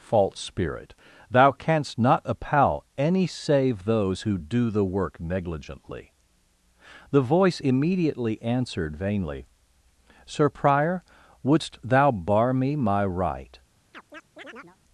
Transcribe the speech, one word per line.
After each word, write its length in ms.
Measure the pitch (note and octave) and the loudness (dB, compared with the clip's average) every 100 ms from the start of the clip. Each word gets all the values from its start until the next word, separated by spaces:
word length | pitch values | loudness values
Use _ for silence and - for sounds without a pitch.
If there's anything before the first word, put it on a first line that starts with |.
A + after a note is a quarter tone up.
False 380 | - A2 F#2+ - | 0 2 2 -2
spirit, 540 | - - E2 A#1 - - - - - | -10 -6 -4 -6 -14 -20 -20 -20 0
thou 220 | B2 C#3 | 4 4
canst 460 | B2+ - D#3+ C#3 - | 4 -2 -2 -2 0
not 240 | A#2 D#3+ | 2 2
appal 580 | - A#2 - D3 A2+ D2 _ - | -2 -8 -2 2 2 0 _ -4
any 300 | D3+ F#3+ F3+ | 0 0 -2
save 580 | - - C#3+ C3+ G#2+ | -4 0 0 0 -2
those 380 | F#2+ A2+ F#2+ F#2 | -2 0 0 -2
who 140 | A2 | -2
do 360 | G2 D2+ A#2+ A#2 | -4 -2 -2 0
the 140 | G#2 | 0
work 360 | G2 F#2+ E2 - | 0 -2 -4 -6
negligently." 920 | E2 F#2+ F2+ D#2+ - C2+ - B1+ - _ _ _ _ _ _ _ - - - | -6 -6 -6 -8 -10 -18 -14 -16 -16 _ _ _ _ _ _ _ -20 -20 2
The 120 | C#3+ | 2
voice 380 | B2 E3+ F#3+ - | 4 4 2 2
immediately 800 | C#3 B2+ D#3 F#3 D#3+ - A#2 A2 | 0 2 2 0 0 0 -4 -2
answered: 540 | A#2 B2 B2 - D#2 D2+ | -2 -2 -2 -4 -6 -4
"Vainly, 500 | G2 G#2 E2 C#2 - _ _ _ _ _ _ - - | -2 -2 -2 -6 -12 _ _ _ _ _ _ -20 -14
Sir 240 | - D3 | 0 0
Prior, 520 | - D3 C#3 D#3 F3+ _ _ _ _ | 2 2 2 0 -4 _ _ _ _
wouldst 360 | B2 D#3 - - | 2 2 0 -12
thou 300 | G#2+ C3 C#3+ | 2 4 4
bar 400 | G#2+ E2 G#2 B2 | 2 0 2 2
me 240 | C3 C3 D3+ | 0 0 0
my 300 | A2 G2+ G2+ | 0 0 0
right! 520 | F2 F2 C2+ C2+ - _ _ _ - _ D#4 _ D#4 D#4+ A#3 A3 _ _ | -2 -2 -4 -12 -20 _ _ _ -20 _ -20 _ -20 -18 -18 -20 _ _